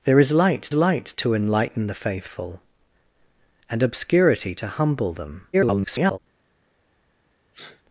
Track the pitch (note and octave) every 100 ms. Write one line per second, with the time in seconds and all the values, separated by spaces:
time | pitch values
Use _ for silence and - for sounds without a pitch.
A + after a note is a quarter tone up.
0 | - C3+ C#3 D#3 F#3 B2+ - D3+ F3 D3+
1 | - - B2 A2 G#2 G#2+ A2 - G#2 -
2 | A2 F#2+ - - F2+ F2 _ _ _ _
3 | _ _ _ _ _ _ _ A#2 B2 -
4 | - F3 F3+ A2+ F#2+ F2 G#2 - D3+ C3+
5 | G2 E2+ D2+ D#2+ - F#3+ A#2+ G2+ G2 B2
6 | F#3+ F#2+ _ _ _ _ _ _ _ _
7 | _ _ _ _ _ - - - _